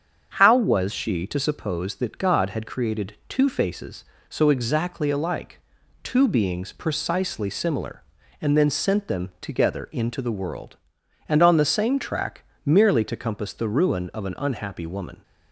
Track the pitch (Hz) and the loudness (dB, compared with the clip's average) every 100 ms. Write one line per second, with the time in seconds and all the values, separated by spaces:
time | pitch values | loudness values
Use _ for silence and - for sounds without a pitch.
0 | _ _ _ - 202 254 190 101 95 - | _ _ _ 4 6 6 4 2 2 -2
1 | - 87 90 143 - 147 104 87 95 - | -2 -2 -2 -2 -2 -4 -4 -4 -4 -4
2 | 117 - 190 143 95 110 110 - 117 107 | -6 -2 0 2 0 -4 -6 -4 -2 -2
3 | 98 - _ - 269 - 92 - - - | -6 -10 _ 0 0 2 -2 -2 -12 -14
4 | _ _ _ - 151 135 117 151 175 - | _ _ _ 2 2 2 0 -2 -2 -4
5 | 147 143 165 165 - - _ _ _ _ | -2 -2 -2 -4 -8 -20 _ _ _ _
6 | - 247 269 135 95 90 92 - 160 143 | -2 2 4 2 0 -2 -6 -6 -6 -4
7 | - 175 185 - 101 - 170 135 73 - | -4 -2 -4 -4 -6 -2 -4 -2 -6 -12
8 | _ _ _ _ 151 147 147 - - 208 | _ _ _ _ 2 4 2 2 0 0
9 | - 95 90 _ - 123 113 73 - 156 | 0 -4 -4 _ -6 0 0 0 -6 -4
10 | 117 131 120 101 92 64 53 - _ _ | -2 -2 -4 -4 -4 -6 -12 -18 _ _
11 | _ _ - 151 175 165 151 - 220 269 | _ _ 0 4 6 6 2 0 0 -2
12 | - - - - _ _ - 170 220 139 | -2 -6 -6 -10 _ _ 4 6 6 4
13 | 110 113 117 104 101 - 110 113 175 92 | 0 -2 -4 -4 -6 -4 -2 0 0 0
14 | 90 - 98 - 139 127 101 92 82 95 | -4 -4 -6 -4 -4 -4 -8 -8 -6 -6
15 | 76 - _ _ _ | -8 -12 _ _ _